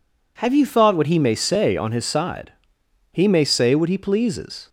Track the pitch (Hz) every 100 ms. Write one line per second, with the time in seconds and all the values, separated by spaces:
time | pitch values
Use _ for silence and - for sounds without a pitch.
0 | _ _ _ - 240 285 269 233 214 180
1 | 147 170 127 110 - 196 170 85 110 120
2 | - 151 170 - - _ _ _ _ _
3 | _ - 202 175 143 - 120 147 165 196
4 | 196 202 240 113 - - -